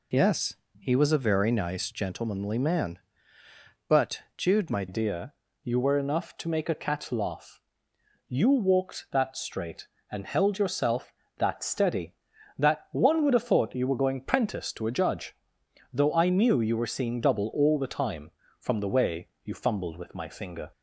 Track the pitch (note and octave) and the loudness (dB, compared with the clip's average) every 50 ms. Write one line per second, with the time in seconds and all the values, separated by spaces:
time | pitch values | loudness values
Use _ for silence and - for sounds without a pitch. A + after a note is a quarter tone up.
0 | _ _ - B2+ D#3+ G#3 F3 - - - - _ _ _ _ - - - B2 C3 | _ _ 2 4 4 4 2 0 -6 -8 -10 _ _ _ _ -10 -2 0 2 2
1 | D3 C#3+ D#3 C#3+ C3 A2 G2+ G2 G2+ A2+ A#2+ G#2+ F2+ F2 F#2 F#2 - - - - | 4 2 2 0 2 2 2 4 4 2 2 0 0 -2 -4 -4 -6 -8 -6 -4
2 | G#2 F#2+ F2+ - A#2 A2+ G2+ F#2+ G2+ G2+ A2 A#2+ C3+ D#3 F3+ E3+ A2 E2+ E2+ - | -4 -4 -4 -4 -4 -4 -4 -4 -4 -4 -2 -2 0 0 0 0 -2 -4 -6 -12
3 | _ _ _ _ _ _ _ - - - - - - - _ _ _ _ D3+ D3 | _ _ _ _ _ _ _ -20 -20 -20 -20 -20 -20 -20 _ _ _ _ 4 4
4 | A#2+ - - - - _ _ - - F#3 G3 G#3+ F#3 - B2 G2+ G2 G2 F#2 A2+ | 4 2 -6 -14 -14 _ _ -4 0 2 2 2 0 0 -4 -4 -4 -4 -2 -2
5 | A2 G#2 F2+ E2+ G2 C#3+ _ _ _ _ _ _ _ B2+ A#2+ B2 B2 C#3 C#3+ C#3+ | -2 0 -2 -4 -6 -10 _ _ _ _ _ _ _ -2 -2 0 2 2 0 0
6 | C#3 C#3 D3 E3+ F3+ - - - - E3 D#3+ D#3+ D#3 - D#3+ - - - D3+ - | 0 0 -2 -4 -4 -6 -16 -8 -6 -4 -2 -2 -2 -4 -6 -4 -2 -4 -4 -4
7 | - - B2 A2 G2+ F#2 E2 - - - - _ _ _ _ _ _ _ _ _ | -4 -4 -4 -2 -2 -2 -4 -8 -14 -20 -20 _ _ _ _ _ _ _ _ _
8 | _ _ _ _ _ _ B2 B2+ F3+ C4 C#4+ C4 G3 F#3+ F#3 F#3 F#3 F#3 - - | _ _ _ _ _ _ -2 2 4 4 4 4 4 4 4 4 2 -2 -14 -16
9 | - _ - C3+ C3 C3 - - - - - G2 F2 E2 D#2 - - _ _ _ | -14 _ 0 0 0 0 -4 -12 -12 -8 -6 -6 -6 -6 -8 -12 -18 _ _ _
10 | _ _ - G2+ F#2+ - - D3+ F#3+ G#3 G3 - G3+ F3+ - - - A#2+ A#2 B2+ | _ _ -8 -8 -8 -2 0 2 2 2 0 0 -2 -4 -2 -2 0 0 0 -2
11 | - _ _ _ _ _ _ - A2 G2 - - - - - - G3+ F3+ B2 F#2+ | -4 _ _ _ _ _ _ -2 -2 -2 -2 -4 -8 -8 -2 0 0 0 2 -2
12 | E2+ E2 _ _ _ _ _ - - - _ - C#3 D3 D#3 - - _ - C3+ | -6 -6 _ _ _ _ _ -20 -20 -18 _ 2 2 2 2 2 -6 _ 0 4
13 | F3 C#4 D#4+ D#4+ D4 D4 B3 A3+ - - G3+ D3 A2+ G#2 - B2+ B2+ C3 C3 A#2+ | 4 4 4 4 2 4 2 2 2 4 2 2 2 0 -2 -2 0 0 0 0
14 | C3+ C3 C3+ C3 - - - C4+ A#3+ - - F2+ - - - - A2 A2+ B2+ F3 | 0 0 -2 -4 -2 0 0 0 0 -2 -4 -8 -8 -8 -6 -4 -4 -2 0 0
15 | F#3 D#3+ G#2+ E2 - - _ _ _ _ _ _ _ _ _ _ _ _ - B2 | 0 0 0 -4 -8 -14 _ _ _ _ _ _ _ _ _ _ _ _ 0 0
16 | C#3+ D3+ D#3 E3 F3 F#3 F3+ F#3+ A3+ B3 F3 B2 A2+ G#2+ A#2 A2+ A#2+ - - - | 2 2 4 2 2 4 4 4 4 4 4 4 2 2 2 0 0 -2 -2 -4
17 | B2+ A#2 A#2+ B2 A2+ C#3+ A#2 G2 G2+ A2 - D3+ C#3+ D3+ D#3 C#3+ C3+ B2+ - - | -2 -2 -2 0 0 0 2 2 -2 -2 2 2 4 4 4 2 -2 -6 -4 -4
18 | C3+ A2 F2 D2+ D2 D#2 _ _ _ _ _ _ - - A#2+ G#2+ G2+ G2 G#2+ C3 | -2 -2 -4 -6 -10 -16 _ _ _ _ _ _ -4 -2 -2 0 0 2 2 2
19 | A#2 F#2 E2 E2+ E2 _ _ _ _ G#2 G2+ - - B2+ G#2+ G2 F#2 E2+ D#2+ E2+ | 2 2 0 -4 -8 _ _ _ _ -10 -10 -2 -2 -2 -2 0 -4 -6 -6 -8
20 | F2+ - - F2+ E2 D#2+ - - G#2 F2+ F2 E2 D#2 D2+ _ _ | -12 -10 -8 -8 -8 -8 -8 -10 -10 -10 -8 -10 -12 -12 _ _